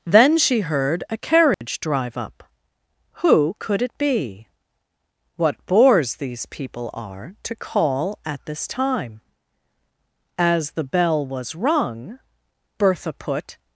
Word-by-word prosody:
Then 240 - +7
she 255 -7 +4
heard 155 -1 -1
a 225 - -4
carriage 300 - +3
drive 135 -6 -3
up. - - -8 0.8
Who 165 - +4
could 210 +2 -1
it 250 - -4
be? 140 - -2 0.9
"What - - -1
bores 195 - +5
these 125 -4 -7
people 120 -4 -8
are 110 - -11
to 230 - -5
call 155 0 -1
at 150 -3 -7
this 150 0 -5
time!" 250 - -3 1.2
As 170 -3 +2
the 160 - -4
bell 160 +1 +1
was 130 0 -7
rung, 220 - -2 0.6
Bertha 190 -5 +1
put - - -7
160 Hz, 120 wpm, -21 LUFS, -, 1.2 s, Then